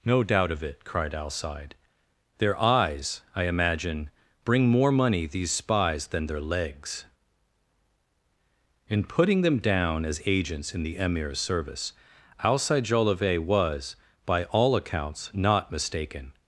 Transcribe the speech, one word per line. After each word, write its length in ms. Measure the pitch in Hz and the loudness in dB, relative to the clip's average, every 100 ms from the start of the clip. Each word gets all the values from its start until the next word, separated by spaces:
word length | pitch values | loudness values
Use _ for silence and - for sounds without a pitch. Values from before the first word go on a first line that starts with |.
"No 200 | 113 127 | 2 2
doubt 280 | 104 101 90 | 4 2 2
of 120 | 78 | -2
it," 200 | 76 - | -6 -10
cried 300 | - 87 78 | -6 -4 -2
Alcide. 640 | 78 76 - 80 73 73 - _ _ _ _ _ _ | -6 -8 -6 -8 -8 -14 -20 _ _ _ _ _ _
"Their 200 | 107 98 | -2 2
eyes, 640 | 113 127 87 71 71 - _ | 2 4 2 -2 -8 -10 _
I 80 | - | -4
imagine, 640 | 87 87 85 82 87 78 76 _ _ _ | -2 2 0 0 -4 -6 -10 _ _ _
bring 240 | - 123 123 | 0 2 4
more 240 | 120 139 | 4 4
money 360 | 135 127 92 80 | 2 2 0 -2
these 240 | 95 87 | -4 -4
spies 560 | - - 107 87 73 - | -4 -2 0 0 -2 -6
than 180 | 85 | -6
their 160 | 78 76 | -4 -6
legs." 640 | 76 87 78 69 73 - - _ _ _ _ _ _ _ _ _ _ _ _ _ _ _ _ _ _ | -4 -4 -4 -8 -12 -14 -14 _ _ _ _ _ _ _ _ _ _ _ _ _ _ _ _ _ _
In 160 | 107 | -2
putting 380 | - - 185 190 | 0 2 4 4
them 180 | 175 131 | 4 2
down 440 | 107 95 85 80 | 2 2 2 0
as 180 | 80 76 | -2 -2
agents 480 | - 95 87 76 71 | 0 0 0 -6 -6
in 100 | 92 | -6
the 160 | 80 82 | -6 -2
Emir's 420 | 92 82 73 69 | -2 -2 -4 -6
service, 540 | - 87 71 67 - _ _ - _ - | -2 -2 -4 -10 -12 _ _ -20 _ -2
Alcide 420 | 107 135 - 147 | 0 2 2 0
Jolivet 580 | 107 117 107 92 101 87 | 2 2 4 2 2 0
was, 540 | 80 101 85 71 - - _ _ | 2 2 2 -2 -8 -16 _ _
by 200 | - 87 | -2 0
all 320 | 87 110 127 117 | 2 4 4 4
accounts, 540 | - 85 73 78 - | 0 -4 -4 -8 -8
not 380 | 98 98 104 - | 0 4 4 0
mistaken. 640 | 78 - 82 78 76 67 - | -6 -4 -4 -6 -10 -14 -18